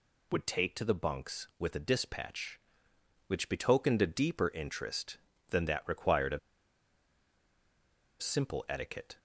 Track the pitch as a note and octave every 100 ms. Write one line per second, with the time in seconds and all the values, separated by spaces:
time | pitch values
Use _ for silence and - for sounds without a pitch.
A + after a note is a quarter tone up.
0 | _ _ _ F3 - - F2+ - A2 F#2
1 | E2+ C#2 - - - _ E2+ F2 D#2+ B2+
2 | - - - - - - _ _ _ _
3 | _ _ _ F#2+ - F#2+ - C3+ C#3+ A2+
4 | F#2 E2+ D3+ - F2 E2 C#2+ - A1+ -
5 | - - _ _ _ F#2 D#2+ D2+ - D#2+
6 | - D2+ C2+ C#2+ _ _ _ _ _ _
7 | _ _ _ _ _ _ _ _ _ _
8 | _ _ - D3 C#3 C2+ - C#2+ - -
9 | - -